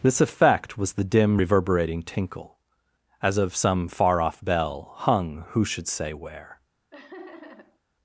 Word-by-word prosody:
This 130 -1 +4
effect - - +3
was 100 -1 -2
the 100 - -2
dim 105 +1 +3
reverberating 90 -3 +1
tinkle 95 +2 -8 0.6
as 100 0 0
of 95 -3 -1
some 90 -2 +1
far 90 -1 +2
off 80 -1 -4
bell - - -3
hung 80 -2 -1
who 110 - +2
should 85 -4 -5
say 75 - -3
where? 75 - -15
90 Hz, 135 wpm, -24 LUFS, 85-100 Hz, 0.6 s, This